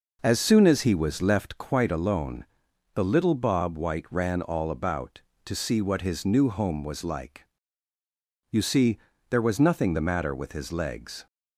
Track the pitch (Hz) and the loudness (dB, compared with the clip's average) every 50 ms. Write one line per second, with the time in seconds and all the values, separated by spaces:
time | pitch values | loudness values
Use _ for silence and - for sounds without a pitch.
0 | _ _ _ _ - 113 120 - - - 214 220 208 175 147 - - 127 101 80 | _ _ _ _ 0 2 2 2 4 6 8 8 10 8 6 6 4 2 2 2
1 | 80 76 73 - 87 98 104 98 - - - _ - - 139 127 120 90 85 80 | 0 -2 -2 0 2 2 2 2 0 -6 -16 _ -8 -2 0 0 0 0 -2 -2
2 | 85 107 101 82 73 65 62 62 - _ _ _ _ _ _ _ _ _ _ 107 | -2 -2 -2 -2 -4 -6 -10 -12 -14 _ _ _ _ _ _ _ _ _ _ -4
3 | 95 92 113 165 175 180 160 127 127 117 95 87 87 87 82 76 80 85 78 82 | -2 2 2 2 2 2 -2 0 0 -2 0 0 -2 -4 -4 -4 -4 -4 -4 -6
4 | - - - 90 90 90 90 90 85 - 85 80 80 80 76 62 - 92 80 69 | -8 -6 -4 -4 -2 -2 -2 -4 -4 -4 -4 -4 -4 -4 -6 -4 -4 -4 -4 -6
5 | 62 - _ - _ _ _ _ _ - 104 - - - 123 110 101 95 95 90 | -8 -12 _ -20 _ _ _ _ _ -10 -8 -6 -4 -2 -2 -2 0 -2 -2 -2
6 | 90 95 82 - - 98 104 135 143 127 98 92 107 92 78 76 71 73 73 - | -2 -4 -4 -2 -2 0 2 2 2 2 0 -2 -2 -2 -2 -4 -6 -8 -8 -8
7 | - 85 78 67 64 64 _ - _ _ _ _ _ _ _ _ _ _ _ _ | -6 -8 -8 -8 -10 -14 _ -20 _ _ _ _ _ _ _ _ _ _ _ _
8 | _ _ _ _ _ _ _ _ _ _ - 110 98 - - 143 127 117 107 - | _ _ _ _ _ _ _ _ _ _ -2 -2 0 2 2 2 2 2 0 -2
9 | _ _ _ _ _ _ 123 120 113 117 104 - 143 170 170 - 131 95 80 80 | _ _ _ _ _ _ -2 0 0 0 2 4 2 2 2 2 0 0 0 0
10 | 78 90 87 87 80 73 69 65 69 - - 76 67 - 82 85 82 69 60 57 | 0 -2 -2 -2 -2 -4 -6 -6 -8 -8 -8 -10 -8 -6 -6 -4 -4 -6 -6 -10
11 | 58 - - - - _ _ _ _ _ _ | -14 -16 -16 -16 -18 _ _ _ _ _ _